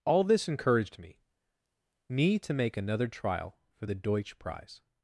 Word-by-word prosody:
All 185 +3 +5
this 215 -2 +4
encouraged 120 - +2
me - - -19 0.9
me 160 +11 +3
to 165 - -4
make 125 -5 0
another 105 +4 -1
trial 115 - -5 0.2
for - - -11
the 105 -1 -3
Deutsch 105 +1 -3
prize. - - -11
120 Hz, 155 wpm, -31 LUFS, 105-160 Hz, 0.9 s, All